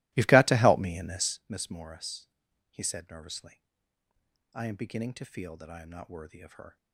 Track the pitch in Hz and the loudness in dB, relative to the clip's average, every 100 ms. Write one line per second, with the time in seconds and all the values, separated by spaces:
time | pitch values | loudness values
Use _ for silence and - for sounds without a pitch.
0 | _ - 110 135 - 123 117 - 95 82 | _ -2 8 8 8 6 6 6 0 -6
1 | 87 90 - - _ 98 - 87 80 80 | -10 -6 -6 -6 _ -12 -10 -12 -14 -14
2 | - - _ _ _ _ _ - - 87 | -12 -14 _ _ _ _ _ -8 -8 -8
3 | 82 80 78 - - - _ _ _ _ | -12 -18 -14 -14 -16 -20 _ _ _ _
4 | _ _ _ _ _ - 117 101 110 117 | _ _ _ _ _ -10 -8 -8 -8 -6
5 | 120 - 139 - 90 82 78 82 82 87 | -8 -10 -14 -12 -12 -14 -16 -16 -16 -16
6 | - 85 78 87 85 - - _ _ | -14 -14 -16 -18 -20 -20 -20 _ _